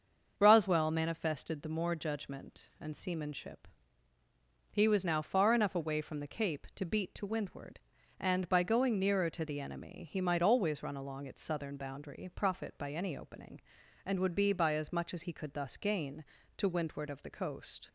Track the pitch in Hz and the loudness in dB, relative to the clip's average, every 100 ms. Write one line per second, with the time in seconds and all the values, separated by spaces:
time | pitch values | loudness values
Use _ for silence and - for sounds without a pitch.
0 | _ _ _ _ 208 220 196 165 156 160 | _ _ _ _ 8 8 8 2 4 2
1 | 165 165 160 151 - 147 156 160 170 165 | 0 0 -2 -2 -4 -6 -2 0 0 0
2 | 156 147 - 139 - - - _ 151 151 | -2 -4 -6 -10 -10 -12 -14 _ -8 -6
3 | - 165 151 147 - - - - _ _ | -4 -4 -4 -6 -10 -12 -18 -20 _ _
4 | _ _ _ _ _ _ _ - 214 208 | _ _ _ _ _ _ _ 2 4 4
5 | 190 156 - 190 208 233 208 180 156 156 | 4 0 2 4 4 6 4 0 0 -2
6 | - 151 143 - 208 147 - - 175 214 | -2 -6 -6 -2 -2 -2 -8 -6 -2 0
7 | 202 - 196 220 208 - - - _ _ | -2 -6 -4 -2 -4 -8 -14 -16 _ _
8 | _ _ 185 185 180 180 180 233 262 208 | _ _ 0 2 4 2 4 4 4 2
9 | 190 196 170 - 151 143 139 135 - - | 2 2 0 -2 -4 -2 -4 -8 -10 -12
10 | 160 190 185 175 175 247 175 147 143 143 | -6 -2 0 4 6 4 2 0 -4 -6
11 | 139 135 139 - - 151 139 139 135 135 | -6 -6 -8 -8 -4 -4 -4 -6 -6 -8
12 | 147 - 180 - 202 180 - _ 143 151 | -10 -10 -10 0 0 0 -8 _ -6 -4
13 | 190 135 - - - - _ - - - | -4 -4 -8 -14 -14 -16 _ -20 -20 -12
14 | - 190 185 170 202 185 160 151 151 170 | -4 0 2 2 2 4 2 2 0 -2
15 | 170 170 - - 147 151 135 - 202 208 | -2 -6 -6 -6 -6 -6 -6 -4 -2 -2
16 | 143 151 - - _ - 196 170 165 - | -4 -8 -14 -20 _ -2 0 2 -2 -4
17 | 147 139 147 - 170 139 - - - | -6 -8 -12 -6 -6 -4 -6 -8 -6